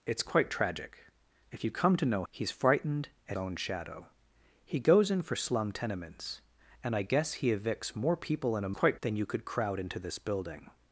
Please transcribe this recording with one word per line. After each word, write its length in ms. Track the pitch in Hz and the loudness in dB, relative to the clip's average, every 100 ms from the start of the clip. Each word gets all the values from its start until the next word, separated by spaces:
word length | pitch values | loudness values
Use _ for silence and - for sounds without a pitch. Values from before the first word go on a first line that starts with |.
It's 200 | - 113 | -2 -4
quite 260 | - 170 - | 2 2 2
tragic, 560 | - 98 82 - - - _ _ _ _ | 0 0 -2 -10 -16 -20 _ _ _ _
if 120 | - | -6
you 60 | 113 | -6
come 260 | - 180 180 | 2 4 4
to 100 | 139 | 4
know 160 | 104 90 | 2 -2
he's 220 | - 107 | -4 -6
frightened 580 | - 131 143 151 147 139 _ - | 2 4 4 2 -4 -6 _ -8
at 120 | |
own 220 | 98 92 90 | -4 -4 -4
shadow. 520 | - 90 82 82 - _ _ _ _ _ | -6 -6 -8 -12 -14 _ _ _ _ _
He 160 | _ 143 | _ 2
goes 320 | 139 190 208 | 6 6 6
in 120 | 190 | 0
for 120 | - | -2
slum 380 | - - 117 107 | -4 0 0 0
tenements, 720 | 101 117 92 82 - - - _ _ _ - | -2 -4 -4 -8 -12 -14 -14 _ _ _ -8
and 100 | 123 | -2
I 60 | 110 | -2
guess 340 | 98 135 156 | 2 0 0
he 160 | - 127 | 0 2
evicts 440 | 104 110 - - | 2 0 -4 -6
more 220 | 107 135 170 | -2 0 0
people 400 | - 151 127 110 | -2 0 0 0
in 80 | |
a 120 | 98 | -2
quite 260 | 98 - - | 2 2 2
than 140 | 123 | -2
you 120 | 107 104 | -2 -2
could 180 | 113 | -4
crowd 340 | - - 104 98 | -4 -2 -2 -2
into 200 | 92 - | -4 -6
this 180 | 87 - | -8 -6
building!" 540 | - 98 87 76 - _ _ | -4 -4 -4 -10 -16 _ _